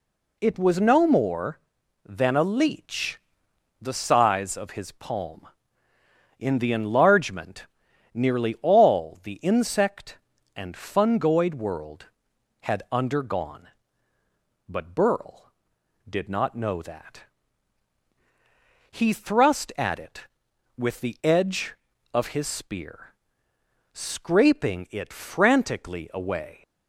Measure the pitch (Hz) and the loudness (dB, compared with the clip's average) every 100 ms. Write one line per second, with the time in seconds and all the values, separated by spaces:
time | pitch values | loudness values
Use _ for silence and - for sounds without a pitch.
0 | _ _ _ _ 220 - 185 175 214 285 | _ _ _ _ -2 2 0 4 4 6
1 | 330 202 101 85 98 - _ _ _ _ | 6 4 4 -2 -6 -8 _ _ _ _
2 | - 98 127 139 180 226 302 - _ - | -18 0 2 2 0 0 0 -2 _ -8
3 | - - _ _ _ _ _ _ 123 131 | -8 -10 _ _ _ _ _ _ -8 -8
4 | - 120 113 95 98 - 101 - 92 - | 2 4 6 2 -4 -8 -10 -10 -12 -14
5 | - 110 85 82 - _ _ _ _ _ | -8 -6 -6 -12 -20 _ _ _ _ _
6 | _ _ _ _ 131 135 120 117 107 120 | _ _ _ _ -2 0 0 -2 0 4
7 | 175 202 - 95 80 - - _ _ _ | 6 6 2 -10 -14 -18 -20 _ _ _
8 | _ 117 127 123 113 110 151 208 190 95 | _ -2 0 2 -2 -2 4 6 6 4
9 | 80 82 104 101 165 233 233 - 202 - | -4 -14 -14 -6 0 0 0 0 -2 -4
10 | - - _ _ _ - 92 87 - 196 | -20 -20 _ _ _ -12 -12 -12 -2 0
11 | 220 226 156 160 175 147 107 82 76 76 | 2 2 2 2 0 -4 -6 -6 -10 -18
12 | - _ _ _ _ _ - 101 - 123 | -20 _ _ _ _ _ -4 -4 -2 -2
13 | 127 143 127 95 76 73 - _ _ _ | -2 -4 -4 -6 -6 -14 -20 _ _ _
14 | _ _ _ _ _ _ - 92 85 90 | _ _ _ _ _ _ -8 -8 -6 0
15 | 214 190 - - _ _ _ _ _ _ | 0 0 -8 -20 _ _ _ _ _ _
16 | - 98 90 101 127 120 110 87 82 78 | -8 -6 -4 -2 -4 -2 -4 -4 -10 -16
17 | - - - _ _ _ _ _ _ _ | -20 -20 -20 _ _ _ _ _ _ _
18 | _ _ _ _ _ _ _ _ _ - | _ _ _ _ _ _ _ _ _ -2
19 | 226 208 - 214 277 277 - - 110 82 | 0 0 -2 4 4 2 -6 -4 -4 -4
20 | - - - _ _ _ _ - 120 - | -10 -18 -20 _ _ _ _ -4 -4 -2
21 | 123 - 156 165 190 185 - - _ _ | -8 -2 2 2 2 -4 -8 -14 _ _
22 | _ 120 117 147 147 - - 98 78 - | _ -4 -2 -6 -6 -10 -10 -10 -10 -18
23 | - _ _ _ _ _ _ _ _ - | -20 _ _ _ _ _ _ _ _ -14
24 | - - - 180 294 - 127 90 92 104 | -12 -10 0 4 4 2 -2 -4 -8 -10
25 | 90 - - - 208 269 - 117 - 90 | -10 -14 -12 2 4 4 0 -6 -6 -10
26 | 78 95 95 87 78 - _ _ | -8 -8 -4 -4 -6 -18 _ _